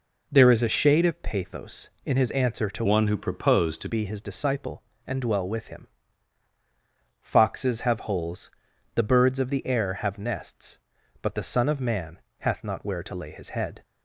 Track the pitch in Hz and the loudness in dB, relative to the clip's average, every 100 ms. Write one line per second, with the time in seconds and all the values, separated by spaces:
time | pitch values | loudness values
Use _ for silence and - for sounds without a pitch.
0 | _ _ _ 139 127 113 117 - 147 151 | _ _ _ 6 8 6 2 2 4 4
1 | 170 - - 101 90 76 78 - - _ | 2 0 -2 -2 -4 -10 -10 -14 -16 _
2 | - 131 127 135 127 - 104 - 110 104 | -2 0 2 2 -2 0 -4 0 2 4
3 | 107 104 - 90 143 113 82 80 135 113 | 4 0 -4 0 2 4 2 -2 -4 -4
4 | 101 104 - - 143 143 - - _ _ | -4 -8 -8 -4 -4 -4 -8 -12 _ _
5 | - 131 123 101 92 110 - - - _ | -8 -4 -2 -2 -2 -6 -8 -18 -18 _
6 | _ _ _ _ _ _ _ _ _ _ | _ _ _ _ _ _ _ _ _ _
7 | _ _ - 123 110 - 131 113 123 113 | _ _ 2 4 4 2 -2 -2 -2 -2
8 | - 95 85 90 - _ _ _ _ - | -2 -2 -2 -8 -14 _ _ _ _ -4
9 | 107 127 127 131 127 139 - 123 95 95 | 2 4 4 2 -2 -2 0 -2 -2 -2
10 | 104 92 110 98 - - - - _ _ | -4 -4 -6 -6 -10 -16 -16 -16 _ _
11 | _ _ 107 - - 123 131 147 123 104 | _ _ -4 -2 0 0 2 0 0 -2
12 | 80 85 _ _ 123 - 107 98 - 90 | -4 -12 _ _ -4 -2 -6 -6 -4 -4
13 | 85 92 76 - - 117 92 - _ _ | -4 -8 -8 -10 -8 -6 -6 -8 _ _